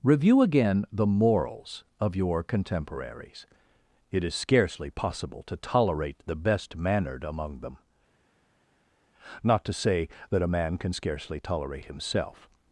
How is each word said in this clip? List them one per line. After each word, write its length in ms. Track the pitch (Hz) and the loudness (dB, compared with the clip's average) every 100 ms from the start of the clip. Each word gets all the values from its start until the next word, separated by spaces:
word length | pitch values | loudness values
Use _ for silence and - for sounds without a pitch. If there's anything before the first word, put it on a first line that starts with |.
Review 380 | 127 147 175 269 | 6 6 8 6
again 420 | 240 147 110 98 104 | 6 6 4 4 0
the 140 | 107 | 0
morals 760 | 104 101 113 104 78 113 - - _ _ | 2 4 6 4 0 -6 -14 -16 _ _
of 160 | 107 | -2
your 260 | 92 90 82 | 0 0 0
contemporaries: 1040 | 82 107 92 90 76 67 62 58 - - - _ _ _ _ _ _ | -2 -2 -2 -4 -4 -8 -10 -12 -16 -20 -20 _ _ _ _ _ _
it 140 | 120 | -2
is 100 | 87 | -2
scarcely 560 | - - 131 92 - 73 | -4 2 4 4 -4 -10
possible 540 | - 95 - 69 - | -6 -6 -6 -10 -12
to 100 | - | -12
tolerate 680 | 85 - 123 107 78 73 71 | -12 0 2 2 0 -4 -8
the 100 | - | -8
best 400 | 78 92 101 - | -4 0 -2 -4
mannered 480 | 80 87 104 76 65 | -4 0 0 -2 -6
among 360 | 76 78 78 71 | -8 -8 -8 -8
them; 180 | - 65 _ _ _ _ _ _ _ _ _ _ _ _ _ _ - - | -12 -14 _ _ _ _ _ _ _ _ _ _ _ _ _ _ -18 -4
not 220 | 117 113 | 2 2
to 100 | - | 0
say 340 | 98 113 90 82 - - | -2 0 0 -2 -8 -2
that 140 | 98 | 0
a 100 | 87 | 2
man 240 | 87 82 90 | 0 0 -2
can 160 | 95 | -4
scarcely 480 | 90 - 73 - 73 | -4 -4 -6 -8 -10
tolerate 460 | - 85 69 67 - | -4 -4 -4 -10 -12
himself. 640 | 69 - 104 - - - _ _ | -12 -4 -4 -4 -10 -20 _ _